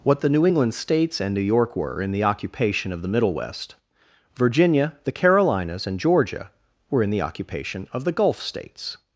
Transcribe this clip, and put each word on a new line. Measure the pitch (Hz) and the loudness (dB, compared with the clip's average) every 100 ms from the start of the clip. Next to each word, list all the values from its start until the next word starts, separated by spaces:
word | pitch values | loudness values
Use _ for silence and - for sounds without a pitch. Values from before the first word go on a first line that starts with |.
What | 135 139 | 2 2
the | 147 | 2
New | 151 | 4
England | 175 165 120 | 4 4 0
States | - - 160 165 - | -2 -2 0 0 -2
and | 98 | -2
New | 98 98 | 0 2
York | 117 117 | 2 2
were | 95 73 73 | -2 -4 -4
in | 98 | -4
the | 98 | 0
occupation | 104 101 95 - 113 104 98 | 0 0 -8 -2 -2 -2 -6
of | 87 | -6
the | 90 | -2
Middle | 113 107 | 0 0
West, | 76 57 - - - _ _ _ _ _ - | -2 -8 -12 -18 -20 _ _ _ _ _ 0
Virginia, | 123 127 175 147 139 - | 2 4 4 4 0 -4
the | - | -10
Carolinas, | - 180 196 185 98 85 90 98 | 0 4 4 2 0 -2 -6 -6
and | 95 | -2
Georgia | 160 180 120 - - _ _ _ _ | 2 2 0 -6 -12 _ _ _ _
were | 135 | -2
in | 101 | 0
the | 104 | -2
occupation | 76 - 92 73 - 95 95 | -4 -6 -8 -8 -8 -10 -8
of | 123 | -6
the | 151 | -4
Gulf | 170 196 113 | 0 0 0
States. | - - 50 - - - _ | -10 -12 -14 -14 -16 -16 _